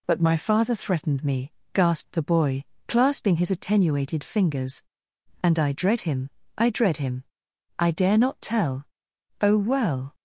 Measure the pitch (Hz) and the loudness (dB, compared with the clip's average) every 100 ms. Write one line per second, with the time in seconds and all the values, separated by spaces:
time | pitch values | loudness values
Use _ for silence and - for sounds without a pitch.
0 | - 165 165 165 - 214 226 233 - 170 | -2 0 2 0 0 0 2 -2 -2 -2
1 | - 139 143 131 135 _ _ - 175 165 | 0 -2 -2 -4 -6 _ _ 0 2 0
2 | - 170 147 170 147 131 - - - 233 | -4 -6 0 0 2 -2 -8 -20 -4 2
3 | 269 277 202 165 175 185 - 208 175 143 | 2 0 0 0 0 -4 0 2 2 0
4 | 139 156 - 214 180 139 131 - _ _ | -2 -4 -4 0 0 0 -6 -8 _ _
5 | _ _ _ - 170 160 143 143 185 233 | _ _ _ -2 0 2 0 0 0 0
6 | 165 131 135 - - - 233 - 214 156 | -2 -4 -6 -12 -20 -2 -2 2 0 0
7 | 135 123 - _ _ _ _ - 170 165 | -4 -4 -10 _ _ _ _ -2 0 2
8 | 185 214 262 - - 226 151 131 - _ | 2 4 2 -2 -4 -2 -2 -4 -10 _
9 | _ _ _ _ 202 208 202 269 208 131 | _ _ _ _ 0 2 0 0 0 -2
10 | 131 _ | -6 _